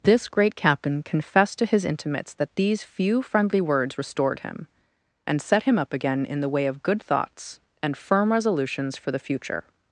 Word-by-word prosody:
This 225 +4 +6
great 205 0 +3
captain 145 0 +1
confessed 190 +6 +2
to 235 - +2
his 210 -3 +2
intimates 150 -2 -4
that 145 - -4
these 205 +2 +1
few 210 +7 0
friendly 205 -5 +2
words 140 -5 0
restored 140 -1 -1
him, - - -11 0.6
and 150 - 0
set 205 +6 +3
him 260 -2 +4
up - - -2
again 135 -1 -1
in 145 +2 -4
the 140 -1 -1
way 140 -1 +1
of 135 +1 -6
good 205 +4 +1
thoughts - - -3 0.2
and 145 -2 -2
firm 200 +3 +2
resolutions 145 -11 0
for - - -6
the 135 0 -3
future." 135 -1 -5
155 Hz, 190 wpm, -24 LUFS, 140-205 Hz, 0.6 s, This